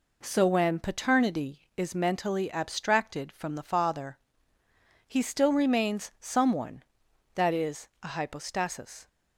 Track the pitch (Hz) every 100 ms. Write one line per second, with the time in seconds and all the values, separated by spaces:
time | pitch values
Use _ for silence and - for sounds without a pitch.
0 | _ _ - - 185 185 170 165 - -
1 | - 262 233 165 139 143 _ - 180 180
2 | 175 185 208 190 190 165 160 - - 220
3 | 220 147 143 - 156 151 - 180 170 151
4 | 135 131 _ _ _ _ _ _ _ _
5 | _ 269 247 - 277 285 277 240 214 208
6 | - _ - 254 262 170 117 127 _ _
7 | _ _ _ - 180 165 156 147 - _
8 | 160 151 147 147 - 196 180 - 123 -
9 | - _ _